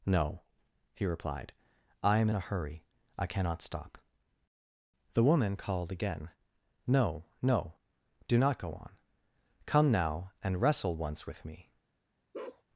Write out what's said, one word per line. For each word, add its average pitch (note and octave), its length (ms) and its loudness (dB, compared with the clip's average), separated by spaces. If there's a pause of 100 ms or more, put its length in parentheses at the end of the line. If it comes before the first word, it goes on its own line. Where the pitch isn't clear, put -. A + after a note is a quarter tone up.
"No," D#2+ 360 2 (520)
he - 120 -2
replied, D#2 480 -4 (500)
"I G#2 160 4
am A2 100 4
in G#2+ 80 0
a G2+ 40 0
hurry; D#2+ 460 -6 (320)
I F2+ 100 -2
cannot F2 340 -2
stop." - 360 -10 (1160)
The A2+ 100 4
woman A#2+ 340 4
called F2+ 340 -4
again, F2 380 -6 (580)
"No, G#2 380 0 (160)
no; G#2 320 0 (540)
do A#2 100 4
not C3+ 220 2
go E2 140 -6
on; - 180 -14 (720)
come D3+ 260 4
now F2 400 0 (120)
and F#2 180 0
wrestle G#2+ 340 2
once D2+ 320 -4
with - 180 -12
me." - 260 -14 (1040)